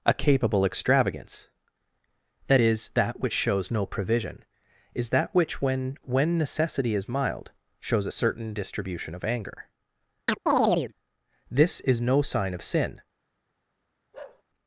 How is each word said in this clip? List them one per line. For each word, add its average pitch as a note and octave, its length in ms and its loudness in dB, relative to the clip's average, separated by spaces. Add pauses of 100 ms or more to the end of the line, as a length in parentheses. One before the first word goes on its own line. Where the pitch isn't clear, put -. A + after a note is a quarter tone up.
A D3+ 100 4
capable A2 500 2
extravagance G#2+ 840 -2 (960)
that C3+ 120 4
is A2+ 360 2
that A2+ 260 0
which B2+ 140 -2
shows G2 360 0
no G#2+ 160 0
provision G#2 600 -4 (480)
is B2 160 -2
that D3 240 0
which - 260 0
when C3 440 -2
when D3 340 0
necessity C#3+ 580 0
is G2 140 -2
mild A2+ 420 -4 (300)
shows G#2 240 0
a F#2+ 60 -2
certain A2+ 440 -2
distribution F#2 600 -6
of F2+ 80 -8
anger. A2+ 440 -6 (1800)
This D3 320 2
is A#2+ 180 2
no B2+ 220 2
sign G2 320 0
of F2 80 -4
sin. B2 400 -2 (1700)